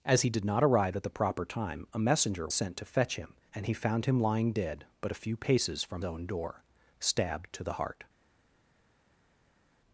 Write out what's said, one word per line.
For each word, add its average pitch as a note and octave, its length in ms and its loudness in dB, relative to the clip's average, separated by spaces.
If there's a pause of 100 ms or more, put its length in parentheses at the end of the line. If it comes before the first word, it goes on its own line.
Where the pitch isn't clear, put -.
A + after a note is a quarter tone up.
As C3 200 4
he B2 60 4
did A2 140 0
not G#2 200 4
arrive G#2 320 4
at G2+ 80 -2
the G2+ 60 -4
proper F#2 360 0
time E2+ 480 -6
a A2 60 -2
messenger G#2+ 520 2
sent F#2+ 260 -2
to G#2+ 80 -8
fetch - 300 0
him, - 180 -12 (200)
and G#2 120 -6
he A2+ 80 0
found A2+ 320 0
him C3 160 2
lying A2 320 2
dead D#2+ 320 -4 (160)
but G#2 100 -4
a - 40 -4
few A2 220 -6
paces F2+ 460 0
from E2+ 200 -6
own E2+ 220 -6
door, F2 380 -6 (360)
stabbed E2 540 -2
to - 100 -10
the - 100 -2
heart." - 300 -6 (1900)